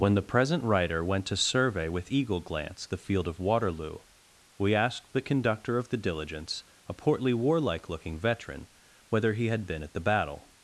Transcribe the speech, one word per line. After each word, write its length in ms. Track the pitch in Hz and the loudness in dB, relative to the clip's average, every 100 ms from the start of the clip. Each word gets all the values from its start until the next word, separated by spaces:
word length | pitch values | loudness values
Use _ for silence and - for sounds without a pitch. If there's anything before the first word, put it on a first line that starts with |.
When 140 | 101 | 6
the 80 | 101 | 4
present 400 | - 120 135 165 | 4 2 2 0
writer 420 | 120 98 87 82 | 2 2 2 0
went 220 | 85 98 95 | 0 0 0
to 100 | 98 | -2
survey 500 | - 131 127 95 80 | 0 2 2 0 -2
with 240 | 90 - | -4 -2
eagle 300 | 139 120 90 | -2 0 -2
glance 460 | - 78 76 - - | -2 -6 -6 -10 -8
the 100 | 92 | -8
field 320 | - 98 90 | 0 0 0
of 100 | 82 | -2
Waterloo, 600 | 92 113 104 80 78 80 - - _ _ _ - | 2 2 2 -2 -8 -10 -18 -20 _ _ _ 0
we 160 | 101 | 2
asked 380 | 107 120 - - | 4 2 -2 -4
the 80 | 135 | -4
conductor 560 | - 139 117 107 - 120 | 0 2 2 0 -2 -2
of 140 | 123 | -2
the 80 | 120 | -2
diligence, 680 | 95 78 78 78 80 - - - - | -2 -4 -6 -8 -8 -10 -10 -20 -12
a 60 | |
portly 400 | - - 151 127 | -2 0 2 2
warlike 560 | 120 127 165 127 82 - | 2 2 2 0 -2 -4
looking 280 | 82 80 78 | -8 -6 -2
veteran, 500 | 110 117 - 71 - - - - - | 0 0 -4 -12 -14 -20 -20 -20 -2
whether 240 | 110 110 | 2 2
he 140 | 107 113 | 2 0
had 180 | 113 92 | 0 -2
been 160 | 80 | -6
at 100 | 76 | -6
the 80 | - | -2
battle. 480 | 90 104 76 73 - - | 2 2 0 -6 -16 -20